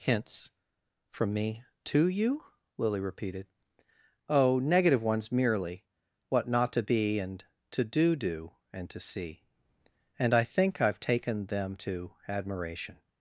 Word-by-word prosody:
"Hints, -, -, +1 dB, 0.6 s
from 110 Hz, -3 st, -1 dB
me 110 Hz, +2 st, -3 dB, 0.2 s
to 150 Hz, +4 st, +4 dB
you?" 225 Hz, -, 0 dB, 0.3 s
Lily 105 Hz, -3 st, 0 dB
repeated. 95 Hz, 0 st, -6 dB, 0.8 s
"Oh, 135 Hz, -3 st, +5 dB
negative 150 Hz, -2 st, +4 dB
ones 110 Hz, 0 st, -1 dB
merely, 105 Hz, -9 st, 0 dB, 0.4 s
what -, -, +2 dB
not 120 Hz, 0 st, +2 dB
to 120 Hz, -, +2 dB
be 105 Hz, -1 st, +1 dB
and 95 Hz, -1 st, -8 dB, 0.2 s
to 125 Hz, -, 0 dB
do 155 Hz, +9 st, +3 dB
do 85 Hz, -, -5 dB, 0.2 s
and 90 Hz, -2 st, -9 dB
to -, -, -10 dB
see. 85 Hz, -3 st, 0 dB, 0.8 s
And 120 Hz, 0 st, +4 dB
I 115 Hz, -, +7 dB
think 185 Hz, +4 st, +1 dB
I've 105 Hz, -2 st, +2 dB
taken 120 Hz, -4 st, -1 dB
them 95 Hz, -1 st, -4 dB
to 90 Hz, -2 st, -7 dB
admiration. 95 Hz, -4 st, -5 dB
110 Hz, 135 wpm, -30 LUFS, 95-125 Hz, 0.8 s, I